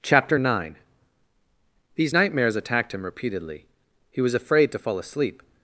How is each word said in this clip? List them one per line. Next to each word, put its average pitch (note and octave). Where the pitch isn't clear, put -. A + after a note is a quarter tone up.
Chapter C#3
nine G#2
These D#3+
nightmares C#3+
attacked A#2
him F#2+
repeatedly. F2
He C3+
was B2
afraid D3+
to G#2
fall G2+
asleep. B2+